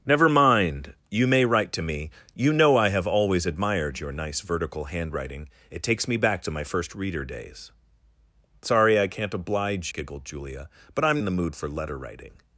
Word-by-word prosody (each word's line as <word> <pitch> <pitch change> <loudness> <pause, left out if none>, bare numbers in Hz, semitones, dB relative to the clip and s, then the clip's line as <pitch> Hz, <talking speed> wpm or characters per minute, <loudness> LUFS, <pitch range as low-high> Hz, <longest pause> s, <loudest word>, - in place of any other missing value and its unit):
"Never 145 +4 +6
mind. 105 - +4 0.2
You 120 +5 +2
may 130 0 +5
write 110 -6 +2
to - - -3
me. 75 -1 -6 0.2
You 140 +6 +1
know 155 -3 +6
I 110 -5 +5
have 95 -2 -1
always 95 -4 +1
admired 90 -6 -2
your 75 -2 -8
nice 75 0 -5
vertical 85 -4 -5
handwriting. 75 -3 -7 0.2
It - - -12
takes 115 -2 0
me 120 -2 0
back 110 -5 +1
to - - -5
my 75 -1 -6
first 85 +4 -5
reader 95 -7 -5
days." 65 - -13 0.9
"Sorry 110 -2 +5
I 100 - +2
can't 105 +2 -6
oblige," 100 -2 -3
giggled 70 -1 -10
Julia, 70 -1 -12 0.3
"but - - 0
I'm 150 -1 +2
in 145 - -2
the 90 -2 -2
mood 85 -4 -3
for - - -7
letter 75 -1 -7
writing. 65 -1 -15
90 Hz, 190 wpm, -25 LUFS, 75-110 Hz, 0.9 s, Never